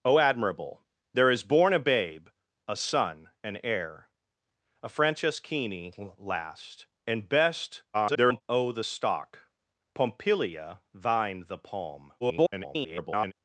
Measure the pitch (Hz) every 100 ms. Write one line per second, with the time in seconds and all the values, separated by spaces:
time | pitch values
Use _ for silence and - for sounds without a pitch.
0 | 127 151 143 123 104 82 71 - _ _
1 | _ 123 131 123 - 147 185 180 135 123
2 | 87 78 82 _ _ _ - 104 - 147
3 | 95 78 80 _ 107 98 123 104 82 80
4 | _ _ _ _ _ _ _ _ 117 -
5 | 151 156 160 147 - 151 117 92 87 -
6 | 101 _ 98 90 80 82 - - - _
7 | - 113 98 143 165 165 - - _ 107
8 | 104 143 123 120 - 123 123 117 110 -
9 | 113 82 - - _ _ _ _ _ -
10 | 123 - 202 202 107 78 80 95 _ 98
11 | 113 113 104 92 85 92 - 101 85 71
12 | 71 _ 123 165 165 95 73 104 127 85
13 | 82 101 113 -